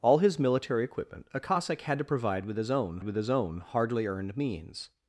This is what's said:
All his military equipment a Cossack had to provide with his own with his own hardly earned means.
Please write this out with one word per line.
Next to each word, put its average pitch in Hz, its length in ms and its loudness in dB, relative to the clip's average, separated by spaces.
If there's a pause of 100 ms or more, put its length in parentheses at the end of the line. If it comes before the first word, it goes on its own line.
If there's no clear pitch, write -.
All 131 160 8
his 175 220 4
military 127 440 2
equipment - 500 -8
a 135 60 -4
Cossack 175 420 -2
had 143 180 -2
to 147 40 -2
provide 110 420 0
with 104 120 -4
his 110 140 -2
own 98 320 -2
with 104 120 -4
his 107 140 0
own 90 280 0
hardly 117 480 0
earned 98 300 -4
means. 107 540 -6 (180)